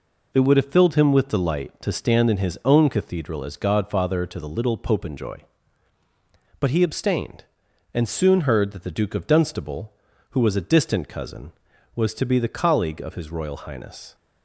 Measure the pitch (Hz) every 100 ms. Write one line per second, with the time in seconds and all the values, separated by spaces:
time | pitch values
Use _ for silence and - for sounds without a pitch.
0 | _ _ _ 135 131 139 - 180 180 151
1 | 147 139 135 101 85 73 69 _ - -
2 | - 117 117 98 95 80 135 147 151 110
3 | - 87 78 78 69 - 101 104 98 101
4 | 90 92 87 87 76 85 120 113 - 104
5 | 80 71 62 50 _ _ _ _ _ _
6 | _ _ _ _ _ _ 135 156 175 -
7 | 208 160 76 - _ _ _ _ _ 123
8 | 117 - 185 190 139 110 101 95 90 80
9 | 104 98 - 160 156 - 71 73 107 _
10 | _ _ _ 135 113 98 87 165 - 101
11 | 78 - 64 55 73 _ _ _ _ -
12 | 110 - 123 127 117 - 175 143 82 78
13 | 76 90 76 82 76 71 - 67 - -
14 | - _ _ _